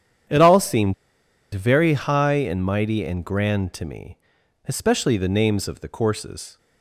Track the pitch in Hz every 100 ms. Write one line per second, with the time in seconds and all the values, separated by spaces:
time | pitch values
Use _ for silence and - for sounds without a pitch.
0 | _ _ _ 131 170 196 - 120 101 98
1 | _ _ _ _ _ 98 110 139 165 147
2 | - 143 143 143 117 92 92 101 107 110
3 | 76 90 87 98 104 104 92 - 82 55
4 | 50 - _ _ _ _ - - 220 240
5 | - 107 92 101 110 101 - 73 80 -
6 | 110 104 - 87 - - _ _